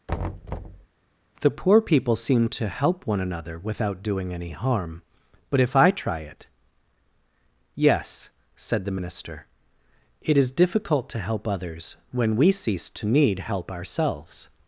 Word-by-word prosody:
The - - +6
poor 210 +4 +5
people 130 - +2
seem 115 -1 +3
to 115 -3 -2
help 180 - -1
one 105 -3 0
another 85 -3 -6
without 100 0 -4
doing 95 -3 -3
any 85 -1 -7
harm, 90 - -3 0.5
but 135 - +3
if 130 +2 +2
I 170 +7 +9
try 90 - -4
it" 75 -1 -15 1.3
"Yes," - - +1 0.3
said 95 - -2
the 100 -1 -3
minister, 90 -8 -7 0.7
"it 150 -2 +2
is 130 -2 +4
difficult 175 - +1
to - - -4
help 110 +2 -4
others 85 -4 -5 0.2
when 115 -3 +1
we 165 - +6
cease 110 - 0
to 105 - -5
need 115 -6 +4
help 95 -3 -5
ourselves. 90 0 -3
110 Hz, 140 wpm, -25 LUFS, 90-135 Hz, 1.3 s, I